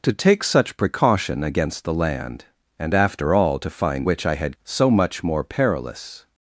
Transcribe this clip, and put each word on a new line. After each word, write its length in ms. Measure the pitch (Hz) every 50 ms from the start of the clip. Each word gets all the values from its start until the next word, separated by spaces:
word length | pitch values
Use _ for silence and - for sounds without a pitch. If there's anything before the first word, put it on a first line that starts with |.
to 100 | - 135
take 320 | 104 - - 190 202 202 -
such 340 | - - 143 120 - -
precaution 640 | - 104 92 - - 143 123 107 - - - 64 65 76
against 400 | 78 69 87 80 76 - - _
the 100 | 85 80
land, 520 | 82 82 80 71 64 62 62 60 - - _ _ _ _ _ _ -
and 140 | 82 80 87
after 420 | 98 101 98 - - 73 73 90
all 240 | 104 95 80 69 67
to 100 | - -
find 380 | - - 95 78 69 67
which 240 | 65 90 87 - -
I 80 | 87 76
had 220 | 73 78 71 65 _ _
so 280 | - - - 135 131
much 320 | 117 98 92 85 - - -
more 200 | 85 78 76 71
perilous." 840 | _ - - 135 117 87 67 60 62 - - - - - - _ _ _ _